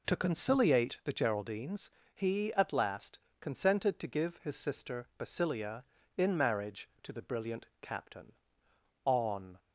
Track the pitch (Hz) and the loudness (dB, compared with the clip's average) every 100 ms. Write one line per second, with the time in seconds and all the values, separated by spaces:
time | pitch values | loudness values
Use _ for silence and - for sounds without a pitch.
0 | - 185 185 170 - 269 208 127 123 - | 0 0 2 2 4 6 6 6 4 -4
1 | - - 120 104 104 107 139 202 - _ | -6 0 2 2 -2 -6 -6 -8 -8 _
2 | _ - 190 202 208 202 190 135 104 98 | _ -4 -2 0 0 2 2 2 2 0
3 | - - _ _ - 135 190 202 208 - | -10 -18 _ _ -8 0 2 4 0 -4
4 | 117 147 165 - 156 - - - - 123 | -4 -2 -2 -4 -8 -4 -6 -6 -8 -10
5 | 120 _ 120 - 170 120 104 113 - _ | -10 _ -10 -2 -2 0 -4 -8 -14 _
6 | _ - 190 175 131 104 104 101 - _ | _ 0 0 4 4 2 -2 -10 -18 _
7 | - 113 101 117 113 113 - _ - 101 | -10 -10 -4 -4 -4 -8 -10 _ -6 -6
8 | - 92 - _ _ _ _ _ _ _ | -6 -18 -18 _ _ _ _ _ _ _
9 | - 127 113 98 92 92 _ | 0 2 0 -4 -8 -18 _